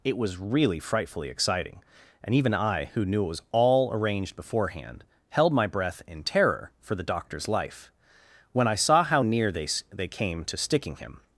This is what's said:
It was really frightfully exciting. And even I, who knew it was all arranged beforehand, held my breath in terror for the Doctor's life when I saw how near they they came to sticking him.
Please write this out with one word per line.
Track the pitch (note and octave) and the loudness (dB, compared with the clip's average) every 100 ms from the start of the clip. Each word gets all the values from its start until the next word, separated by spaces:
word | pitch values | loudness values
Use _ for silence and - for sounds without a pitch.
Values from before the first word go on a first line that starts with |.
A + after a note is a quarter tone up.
It | C#3+ A2 | -2 -2
was | G#2+ F2+ | -2 -4
really | G2 C#3 C3+ D#2+ | -2 2 4 2
frightfully | - A2 E2+ - C#2 | -2 -2 -2 -6 -8
exciting. | B1+ - F2+ - - _ - - _ | -2 0 0 -4 -12 _ -20 -20 _
And | - | 0
even | C3 B2+ | 2 2
I, | G2+ G#2+ F2+ C#2+ | 2 0 0 -2
who | A#2+ | -2
knew | F#2+ G#2 | 0 0
it | F2+ | 0
was | E2 _ | -4 _
all | A#2 B2 C3 C3 | 4 4 4 2
arranged | A2 G#2+ G2+ F#2+ | 0 0 -2 -4
beforehand, | - - A2+ F#2 D2+ A#1 - - _ _ | -10 -4 -2 -2 -4 -14 -16 -20 _ _
held | - E3 | 2 4
my | C#3 G#2 | 4 2
breath | G2+ F#2 - - | 0 -4 -6 -14
in | D#2 | -10
terror | C#2+ G3 E3 D#2 - _ | -2 2 2 2 -8 _
for | - | -6
the | F#2+ | -6
Doctor's | E2+ F2 - D2+ - | -2 -4 -6 -8 -2
life | G#2 C#2+ - - _ _ _ _ - _ | -2 -2 -10 -20 _ _ _ _ -20 _
when | B2 A#2 | 2 2
I | |
saw | G#2+ - D#3+ | 2 4 4
how | E3 D3+ | 6 2
near | A2+ A#2 G#2+ | 4 2 2
they | E2+ D2+ - - | 0 -4 -6 -6
they | G2 F2+ | -8 -8
came | - G#2 E2 | -2 -2 -2
to | D#2+ - | -6 -6
sticking | - D3 - C2+ | 0 0 -2 -10
him. | A1 - _ | -14 -18 _